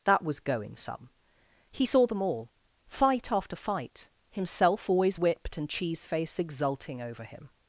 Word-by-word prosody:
That 195 -1 +4
was 150 -3 -3
going - - -5
some. - - -4 0.6
He 265 - -1
saw 255 0 +6
them 215 -4 -5
all, 120 -11 -4 0.4
fight 265 -4 +1
after 195 -2 -3
fight, - - -6 0.2
himself 190 +1 +4
always 185 -1 +3
whipped 170 -1 -2
and 150 -1 -6
Cheese 165 0 -2
Face 160 +2 +1
exulting 140 -4 -4
over 115 -1 -11
him. 140 +5 -18
175 Hz, 155 wpm, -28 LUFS, 150-195 Hz, 0.6 s, saw